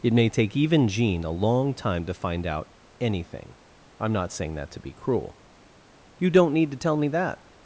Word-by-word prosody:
It 120 Hz, -1 st, +2 dB
may 115 Hz, -1 st, +6 dB
take 110 Hz, -1 st, 0 dB
even 150 Hz, -2 st, +4 dB
Jean 100 Hz, -5 st, 0 dB
a 80 Hz, -, -5 dB
long 120 Hz, +10 st, +1 dB
time 85 Hz, -9 st, -3 dB
to 95 Hz, -, -5 dB
find 85 Hz, -2 st, -4 dB
out 75 Hz, -2 st, -6 dB, 0.2 s
anything. 100 Hz, -8 st, -5 dB, 0.4 s
I'm 110 Hz, 0 st, -1 dB
not 90 Hz, -5 st, -2 dB
saying 80 Hz, +1 st, -6 dB
that 70 Hz, -2 st, -9 dB
to -, -, -13 dB
be 65 Hz, -, -13 dB
cruel." -, -, -3 dB, 0.8 s
"You 185 Hz, -, +2 dB
don't 175 Hz, -4 st, +7 dB
need 160 Hz, -1 st, +3 dB
to 135 Hz, -, -8 dB
tell 155 Hz, +2 st, 0 dB
me 150 Hz, 0 st, +2 dB
that. 170 Hz, +4 st, -2 dB
115 Hz, 205 wpm, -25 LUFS, 90-145 Hz, 0.8 s, don't